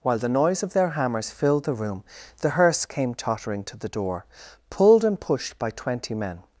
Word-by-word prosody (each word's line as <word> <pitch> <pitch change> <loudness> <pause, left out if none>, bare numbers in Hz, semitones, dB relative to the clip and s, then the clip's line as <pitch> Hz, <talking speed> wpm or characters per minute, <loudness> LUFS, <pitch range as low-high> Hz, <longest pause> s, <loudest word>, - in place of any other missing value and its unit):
While 125 -4 +1
the 120 +2 -3
noise 160 +10 +2
of 195 - -5
their 185 -3 +3
hammers 125 -7 -2
filled 145 -1 +1
the 150 - -1
room, 105 -4 -6 0.4
the 155 - +1
hearse 175 0 +4
came 130 -4 -3
tottering 110 -4 -5
to - - -11
the - - -8
door, 95 -4 -5 0.5
pulled 220 +3 +7
and 205 -4 +1
pushed 130 - -3
by 115 - -2
twenty 120 +1 -6
men. 95 -4 -7
125 Hz, 200 wpm, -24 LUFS, 110-165 Hz, 0.5 s, pulled